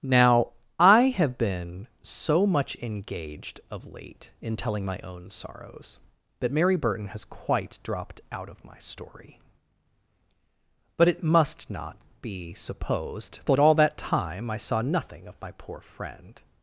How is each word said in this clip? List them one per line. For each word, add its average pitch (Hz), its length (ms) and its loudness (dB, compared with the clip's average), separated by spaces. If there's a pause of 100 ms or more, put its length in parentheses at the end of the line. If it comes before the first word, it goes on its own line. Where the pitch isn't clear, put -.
Now, 123 500 6 (260)
I 220 300 8
have 165 280 0
been 90 500 -2 (140)
so - 460 2
much 156 300 0
engaged 92 920 -6
of - 160 -10
late 85 460 -16 (100)
in 113 140 -2
telling 104 280 -2
my 95 200 -4
own 90 260 -12
sorrows, - 720 -6 (400)
that 120 120 0
Mary 175 240 2
Burton 104 340 -2
has - 180 -6
quite - 580 -4
dropped 92 380 -6 (100)
out 98 180 -10
of - 140 -18
my - 160 -20
story. - 600 -10 (1500)
But 170 140 6
it 175 140 -2
must 160 460 2
not 80 280 -8 (240)
be 92 320 -8
supposed 87 920 -4
that 135 140 4
all 151 160 6
that 151 220 4
time 101 520 -4
I 107 80 -4
saw 113 240 0
nothing 104 460 -4
of - 140 -18
my 92 100 -12
poor - 300 -12
friend. 85 600 -14 (220)